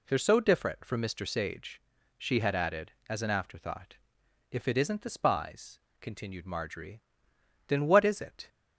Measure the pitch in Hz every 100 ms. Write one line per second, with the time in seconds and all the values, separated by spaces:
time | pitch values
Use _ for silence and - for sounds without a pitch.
0 | - 135 - 226 214 180 90 78 - 117
1 | 113 - 95 - 98 - - - _ _
2 | _ _ - 123 104 95 85 82 80 _
3 | - 110 107 101 92 98 85 - 95 -
4 | _ _ _ _ _ 120 - 120 151 214
5 | - - 139 87 80 80 - - _ _
6 | - 104 104 92 87 85 82 - 85 107
7 | _ _ _ _ _ _ - 143 147 196
8 | 202 202 92 - - _ _